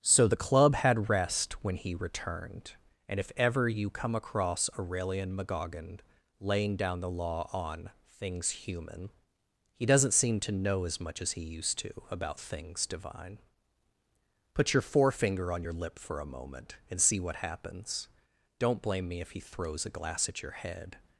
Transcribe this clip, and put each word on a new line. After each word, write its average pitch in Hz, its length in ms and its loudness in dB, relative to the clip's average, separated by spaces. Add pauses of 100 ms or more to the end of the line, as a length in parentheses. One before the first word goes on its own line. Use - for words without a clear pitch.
So - 240 8
the 104 80 6
Club 139 380 8
had 117 380 4
rest - 520 0
when 95 140 0
he 90 180 -4
returned; 87 800 -8 (300)
and 98 140 -2
if - 160 -6
ever 120 320 4
you 107 220 0
come 117 260 -2
across 92 640 -2
Aurelian 92 580 -2
McGoggin 85 640 -6 (400)
laying 101 380 2
down 90 240 0
the 90 80 -2
law 85 420 -2
on 82 380 -4 (180)
things 90 420 -4
Human 90 600 -8 (680)
he - 80 -4
doesn't 131 300 6
seem 113 260 2
to 110 120 -4
know 95 340 2
as 85 160 -4
much 80 180 -8
as 90 120 -4
he 85 100 -8
used 80 380 -4
to - 100 -10 (200)
about 80 300 -6
things 80 460 -6
Divine 90 540 -10 (1160)
put - 180 2
your 131 120 4
forefinger 98 680 2
on 87 120 -4
your 82 100 -4
lip 85 260 -6
for 73 220 -6
a 73 60 -6
moment, 65 500 -12 (140)
and 87 100 -6
see 101 200 4
what 87 160 -6
happens. - 720 -8 (500)
Don't 120 240 2
blame 95 260 0
me 87 140 -4
if - 80 -10
he - 100 -8
throws 78 460 -6
a 87 40 -6
glass 82 380 -2
at - 140 -8
your 71 100 -10
head! - 460 -10 (220)